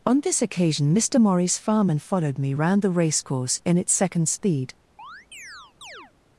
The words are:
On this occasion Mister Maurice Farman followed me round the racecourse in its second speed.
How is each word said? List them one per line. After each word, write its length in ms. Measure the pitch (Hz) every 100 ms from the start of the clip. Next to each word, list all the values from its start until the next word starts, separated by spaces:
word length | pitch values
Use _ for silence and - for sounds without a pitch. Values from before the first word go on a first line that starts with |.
On 160 | - 269
this 200 | 370 349
occasion 520 | 226 - 170 147 143
Mister 260 | 185 - 262
Maurice 420 | 214 180 180 -
Farman 400 | - 214 190 147
followed 400 | - 190 151 135
me 160 | 139
round 300 | 139 160 202
the 80 | 196
racecourse 720 | 175 165 151 - 135 127 -
in 140 | - 175
its 160 | -
second 340 | - 185 175 160
speed. 460 | - 208 143 127 - _ - 1047 1077 _ - - - - _ 1017 466 - _ _